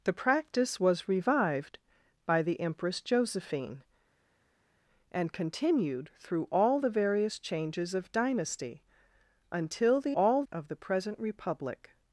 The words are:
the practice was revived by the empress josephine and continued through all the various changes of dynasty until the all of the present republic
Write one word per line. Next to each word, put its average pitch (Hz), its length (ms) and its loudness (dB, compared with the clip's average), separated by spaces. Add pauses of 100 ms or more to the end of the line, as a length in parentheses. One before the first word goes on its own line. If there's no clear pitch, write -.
the 190 100 2
practice 262 640 0
was 185 280 2
revived 190 680 0 (480)
by 165 160 4
the 165 180 0
empress 175 420 -2
josephine 175 840 -2 (1300)
and 170 220 -2
continued 165 840 0
through 165 340 -4
all 233 280 4
the 277 120 0
various 208 500 0
changes 170 540 -4
of 185 180 -4
dynasty 170 720 -2 (680)
until 226 480 2
the 277 180 -2
all 233 360 4
of 160 180 -8
the 147 80 -6
present 190 420 -4
republic 175 720 -6 (220)